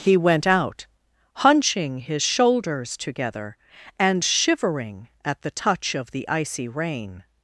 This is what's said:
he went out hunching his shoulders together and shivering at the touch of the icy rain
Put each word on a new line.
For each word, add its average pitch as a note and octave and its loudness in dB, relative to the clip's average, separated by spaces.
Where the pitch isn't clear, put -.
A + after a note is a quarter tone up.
he F#3+ 6
went E3+ 2
out F#3 0
hunching G#3 4
his D3 -4
shoulders G#3+ 0
together A2 -8
and F#3+ 2
shivering C3+ -2
at D3 -4
the D3+ -4
touch - -2
of C3 -6
the C3+ -6
icy D3 -4
rain A#2 -8